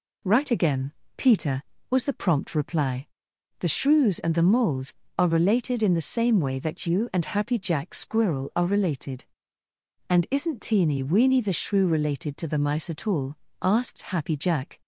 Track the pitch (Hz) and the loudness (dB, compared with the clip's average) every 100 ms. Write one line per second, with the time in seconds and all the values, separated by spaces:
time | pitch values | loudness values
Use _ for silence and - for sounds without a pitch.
0 | _ _ 180 233 294 226 160 135 135 - | _ _ 0 0 2 0 0 0 -4 -10
1 | - - 269 208 147 135 - - _ 254 | -20 -2 2 2 2 -4 -8 -20 _ -2
2 | - - - 143 - 156 - 165 139 127 | -2 -2 0 0 0 -4 -2 -2 -2 -4
3 | - _ _ _ _ _ 180 - 277 311 | -10 _ _ _ _ _ -4 -2 2 4
4 | 240 180 165 165 170 240 214 131 131 - | 4 2 0 2 4 4 2 -2 -6 -12
5 | - - 175 165 175 240 - 240 208 170 | -10 -2 2 2 2 2 0 0 2 2
6 | - - 240 214 139 135 156 170 170 180 | 0 0 2 2 0 -2 -4 -4 -2 -2
7 | 240 180 - 202 214 233 - 151 160 - | 0 -2 -2 -4 -2 -4 0 -2 -2 -8
8 | - 220 214 135 135 - 175 202 185 143 | -2 0 0 0 -2 -2 0 2 0 -2
9 | - 131 - _ _ _ _ _ _ _ | -6 -10 -12 _ _ _ _ _ _ _
10 | _ 180 170 277 339 240 - 214 160 139 | _ 0 2 -2 -2 -6 -2 2 2 0
11 | 135 196 262 262 208 175 - 202 185 156 | 0 2 4 2 0 -4 -2 0 2 2
12 | 151 143 151 143 151 147 147 151 - 156 | 0 -2 -6 -6 -4 0 0 0 -4 -4
13 | 220 170 135 151 - _ 185 220 247 - | -2 -2 -2 -8 -20 _ 0 0 -2 -10
14 | - 180 - 147 185 156 131 - | -6 -4 -2 -2 0 -2 -4 -14